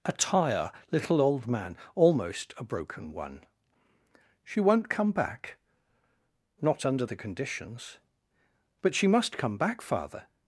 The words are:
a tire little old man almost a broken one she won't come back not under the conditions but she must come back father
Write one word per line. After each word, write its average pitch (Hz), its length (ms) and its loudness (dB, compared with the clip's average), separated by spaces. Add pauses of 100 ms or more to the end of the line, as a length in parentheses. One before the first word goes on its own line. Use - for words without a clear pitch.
a - 80 -2
tire 131 600 2 (200)
little 160 300 2
old 139 240 2
man 101 320 -4 (160)
almost 151 640 2
a - 60 -10
broken 78 500 -8
one 71 320 -10 (960)
she - 160 -4
won't 208 300 4
come 208 220 0
back - 460 -6 (1000)
not 147 260 -2
under 131 200 0
the - 140 -6
conditions 110 840 -10 (840)
but 190 140 0
she 196 140 4
must 226 280 2
come 107 200 -2
back 208 240 -2
father - 460 -6 (200)